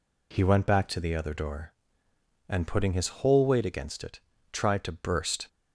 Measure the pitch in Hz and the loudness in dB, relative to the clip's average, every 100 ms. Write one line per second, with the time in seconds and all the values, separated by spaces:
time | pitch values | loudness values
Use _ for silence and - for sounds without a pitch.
0 | _ _ _ - 92 98 95 98 92 - | _ _ _ 0 4 4 4 2 2 -4
1 | 85 82 80 76 76 73 80 _ _ _ | -4 -4 -4 -6 -6 -8 -12 _ _ _
2 | _ _ _ _ - 92 85 104 95 90 | _ _ _ _ -4 -4 0 0 2 0
3 | 85 - 131 139 135 127 95 - 71 - | -4 0 4 4 4 2 0 -6 -10 -10
4 | - - _ _ _ - 107 101 - 80 | -12 -16 _ _ _ -2 0 0 -4 -8
5 | - 85 - - - _ _ | -2 -2 -2 -8 -10 _ _